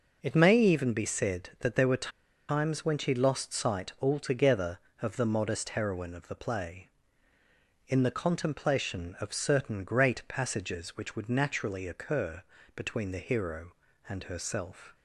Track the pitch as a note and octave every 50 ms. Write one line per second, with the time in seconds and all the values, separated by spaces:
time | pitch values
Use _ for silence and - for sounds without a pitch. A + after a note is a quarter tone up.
0 | _ _ _ _ - C#3 - D#3+ E3 F#3 G#3+ A#3+ A3+ G3 E3 C#3 C3+ B2 G#2+ A2
1 | G#2 - - - A#2+ G2+ F#2 F2+ - - - _ - - - - C3 B2+ C3 -
2 | - - - _ _ _ _ _ _ - D3 D3 D3+ D#3+ D#3 - - D#3+ D3+ C#3+
3 | - - C3 A#2+ B2+ C3+ C3+ - - - - - - B2 G#2 F#2 F#2 - - _
4 | - C3+ D3 C#3+ - - C3 A#2+ C#3 C#3 B2+ G2 F2+ E2+ F2 - _ _ _ -
5 | - A2 - - A#2+ A2+ A2 A2 G#2+ G#2+ G#2+ - - - - A#2+ G#2+ G#2 F#2 F2+
6 | F2+ F2 F2 E2+ - - - _ - C3 A#2+ G#2 F2+ E2+ F2 F#2 - _ _ _
7 | _ _ _ _ _ _ _ _ _ _ _ _ _ _ _ _ _ - C3 C3
8 | B2+ B2 - - - F3 F3 - - D#3+ C#3 - - D#3 C#3+ B2+ - - - F2+
9 | E2+ F2 F#2+ - - - - - - - D3 C3+ - - A2 G2 F#2 - A2 B2
10 | C3+ C3 A2+ - - - - - B2+ - - G#2+ F2+ - F#2 E2+ E2+ - - -
11 | G#2 - - A2 G2+ G#2+ A#2+ C3+ C#3+ C#3+ - - - A2 F#2+ F#2+ F#2+ F2+ E2+ -
12 | - - D3+ C3+ G2+ E2 D#2+ E2+ - _ - - - - _ - - - - A#2+
13 | G#2 F#2+ F2+ F2+ - - C3 A2+ F#2+ E2+ D#2 D#2+ E2+ F2+ _ _ _ _ _ _
14 | _ - G2+ F#2+ - - F2+ E2 - - - G#2+ F2 F2+ - - - - - _